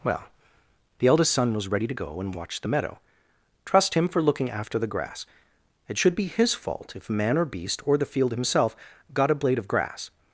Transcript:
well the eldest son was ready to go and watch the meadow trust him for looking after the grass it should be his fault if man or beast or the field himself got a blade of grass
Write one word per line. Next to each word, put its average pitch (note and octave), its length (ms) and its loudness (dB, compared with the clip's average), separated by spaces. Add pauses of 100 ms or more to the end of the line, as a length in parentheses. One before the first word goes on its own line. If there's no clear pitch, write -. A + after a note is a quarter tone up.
well - 200 -2 (760)
the B2 80 4
eldest D#3 240 4
son A#2+ 220 2
was G#2 140 -2
ready G#2 200 0
to C3 60 -6
go F2 300 -6
and F#2+ 140 -4
watch E2+ 260 -10
the - 80 -6
meadow C3 340 -2 (640)
trust - 300 4
him E3+ 160 2
for E3+ 140 0
looking C#3 280 2
after G#2+ 280 -4
the A2 80 0
grass G2 400 -6 (640)
it G#2+ 100 -6
should F3 160 4
be G3 120 -2
his A#3 280 0
fault - 420 -8
if - 140 -14
man G#2+ 260 2
or E3+ 80 2
beast G2+ 420 -8
or C#3+ 120 4
the C#3+ 80 -2
field C3 260 0
himself B2 420 0 (380)
got C#3 180 2
a D#3 40 4
blade C3+ 240 0
of G2+ 100 -8
grass - 420 -4 (240)